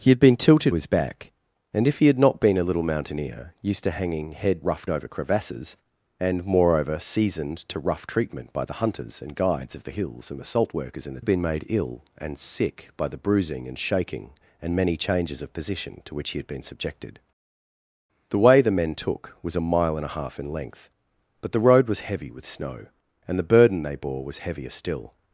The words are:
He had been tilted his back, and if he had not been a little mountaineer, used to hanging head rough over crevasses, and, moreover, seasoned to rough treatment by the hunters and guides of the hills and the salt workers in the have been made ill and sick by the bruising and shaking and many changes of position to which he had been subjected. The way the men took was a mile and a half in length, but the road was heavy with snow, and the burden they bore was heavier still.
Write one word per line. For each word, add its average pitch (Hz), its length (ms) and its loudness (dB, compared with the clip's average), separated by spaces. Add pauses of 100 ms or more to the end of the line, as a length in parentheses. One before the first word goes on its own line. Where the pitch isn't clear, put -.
He - 80 6
had 127 100 8
been 127 180 8
tilted - 360 6
his 80 140 -2
back, - 440 -2 (440)
and 113 120 2
if 147 120 0
he 156 80 6
had 139 100 6
not 131 220 4
been 101 180 4
a 90 60 2
little 87 180 0
mountaineer, 76 800 -4
used 101 220 -4
to 95 80 0
hanging 80 400 -4
head 85 320 -2
rough 82 300 -4
over 76 180 -4
crevasses, - 720 -4 (420)
and, 92 240 0
moreover, 82 560 4
seasoned 82 600 -2
to - 200 -10
rough 78 260 -4
treatment 69 460 -6
by 67 140 -4
the - 160 -8
hunters 82 400 -4
and 71 160 -12
guides 80 360 -2
of 80 100 -14
the 67 80 -12
hills 69 380 -8
and 71 80 -8
the 64 120 -8
salt - 240 0
workers 67 340 -8
in 67 60 -10
the 65 80 -12
have - 60 -16
been 92 160 2
made 80 260 -2
ill 67 380 -4 (120)
and 73 220 -10
sick - 560 -4
by 76 140 -4
the 67 80 -10
bruising 78 500 0
and 64 100 -12
shaking 90 520 -4 (320)
and 87 160 -2
many 90 180 2
changes 85 460 -2
of 71 100 -10
position 85 540 -8
to 71 100 -14
which 71 140 -6
he - 100 -6
had 67 80 -10
been 67 160 -10
subjected. - 560 -10 (1080)
The 107 100 0
way 127 220 8
the 117 100 2
men 82 240 0
took - 480 -6
was 85 140 -4
a 82 100 -2
mile 85 300 2
and 76 80 -6
a 73 100 -10
half 71 240 -8
in 71 140 -8
length, 69 360 -10 (520)
but - 100 -8
the 117 80 0
road 127 300 6
was 104 100 -2
heavy 76 320 -8
with - 140 -16
snow, 64 400 -8 (420)
and 92 100 -2
the 87 140 0
burden 113 320 8
they 73 140 -6
bore 67 260 -6
was 71 140 -10
heavier 76 320 -8
still. - 460 -8 (180)